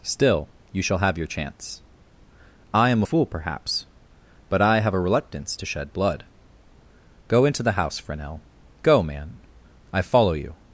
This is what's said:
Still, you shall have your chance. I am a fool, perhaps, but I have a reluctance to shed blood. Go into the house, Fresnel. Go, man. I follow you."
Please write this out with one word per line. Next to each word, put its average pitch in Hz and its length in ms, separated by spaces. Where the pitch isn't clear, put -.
Still, 95 480
you 95 100
shall 92 180
have 95 180
your 80 100
chance. - 540
I 117 160
am 113 140
a 104 40
fool, 156 240
perhaps, - 600
but 95 120
I 110 200
have 104 140
a 92 60
reluctance 90 560
to - 100
shed 73 280
blood. 95 320
Go 123 180
into 143 180
the 113 100
house, 87 260
Fresnel. 76 420
Go, 147 200
man. 73 360
I 92 80
follow 107 320
you." 76 220